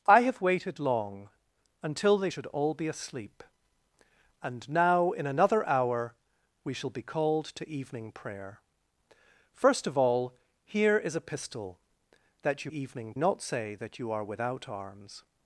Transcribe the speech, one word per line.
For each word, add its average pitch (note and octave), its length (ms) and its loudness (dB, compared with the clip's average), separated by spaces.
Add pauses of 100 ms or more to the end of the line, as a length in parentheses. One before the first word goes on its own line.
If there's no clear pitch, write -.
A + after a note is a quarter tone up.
"I G#3 140 10
have B3 200 0
waited F#3 380 0
long, G#2 500 -2 (540)
until G3+ 340 4
they F#3+ 120 0
should D3+ 200 -6
all D3+ 260 -2
be D#3 140 -4
asleep, - 560 -10 (960)
and B2 280 -8
now F3 420 4
in D#3 160 -4
another F#3+ 400 4
hour B2 480 0 (480)
we C#3+ 100 -6
shall C3+ 160 -6
be A#2+ 120 -8
called D#3 440 0 (100)
to D#3+ 140 -10
evening B2+ 420 -8
prayer. G2 500 -12 (920)
First - 340 2
of C#3 100 -2
all, B2 360 2 (320)
here G#3+ 320 2
is F3 180 -4
a E3 60 -2
pistol, G#2 580 -10 (640)
that C#3+ 200 -2
you C#3 80 -8
evening B2+ 440 -10
not F3 240 0
say A2 360 -4
that G#2+ 220 -12
you A#2 120 -6
are G#2+ 140 -2
without A#2+ 440 -6
arms." G2+ 540 -12 (220)